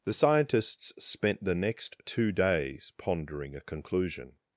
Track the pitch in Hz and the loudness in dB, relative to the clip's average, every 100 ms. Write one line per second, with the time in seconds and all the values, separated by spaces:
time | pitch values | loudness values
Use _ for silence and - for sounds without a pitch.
0 | - - 147 151 143 117 - - - - | -4 4 6 6 4 2 0 -8 -12 -8
1 | - - 104 101 95 87 101 - - - | -8 0 0 0 0 0 0 -2 -12 -10
2 | - - 110 90 95 85 67 67 - - | -6 0 0 2 2 2 0 -8 -14 -8
3 | - 87 76 73 69 71 - 78 - 92 | -2 -2 -4 -8 -8 -10 -10 -10 -2 0
4 | 92 78 64 _ _ | 0 -6 -14 _ _